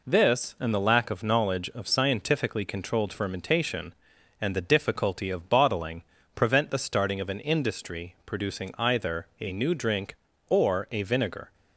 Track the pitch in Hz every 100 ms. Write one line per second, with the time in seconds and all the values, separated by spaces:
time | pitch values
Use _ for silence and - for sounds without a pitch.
0 | - 180 170 123 - - 120 104 101 120
1 | 117 95 107 113 104 92 85 - 92 -
2 | 135 123 - 147 127 110 95 98 - 117
3 | 104 - 98 92 - 165 156 87 78 -
4 | _ _ _ _ 101 92 92 151 - -
5 | 101 92 95 90 87 123 139 95 80 82
6 | - _ _ - 117 135 151 135 - 107
7 | 98 98 95 98 147 160 120 - - 85
8 | 85 _ - 101 98 - 95 - 117 123
9 | 90 82 - _ 104 92 139 165 117 104
10 | 98 - _ _ _ 196 120 92 101 107
11 | 98 123 110 - - _ _